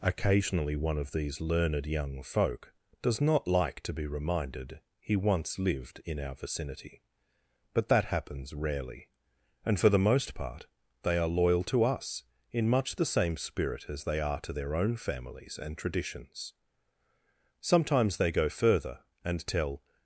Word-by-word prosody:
Occasionally 95 -5 +2
one 75 +1 -1
of 70 -1 -4
these 75 -2 -3
learned 80 -3 +1
young 70 -4 -3
folk - - -1 0.3
does 120 0 +1
not 150 -1 +4
like 90 -2 +2
to - - -5
be 75 -1 -4
reminded 75 -3 -4 0.2
he 105 - 0
once 95 -3 +1
lived 85 -10 -2
in 80 -3 -4
our 70 -1 -6
vicinity, 70 0 -7 0.7
but - - +2
that - - +6
happens 70 -1 -5
rarely, 75 -3 -5 0.5
and 105 -4 +1
for 110 - +8
the 100 -1 +5
most 115 +8 +4
part - - -8 0.4
they 85 0 +2
are 85 -1 +2
loyal 90 +1 +4
to 120 +5 +3
us 130 +4 -1 0.3
in 115 -1 +1
much 130 +2 +2
the 170 - +2
same 85 - +2
spirit - - -3
as 75 0 -6
they 75 +1 -1
are 75 -1 -2
to - - -7
their 70 +1 -3
own 105 +8 +1
families 65 - -7
and 75 +1 -7
traditions. - - -5 1.1
Sometimes 140 - +4
they 85 - +3
go - - +2
further - - +2 0.2
and 85 -2 -3
tell 70 -2 -1
80 Hz, 160 wpm, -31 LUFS, 75-100 Hz, 1.1 s, for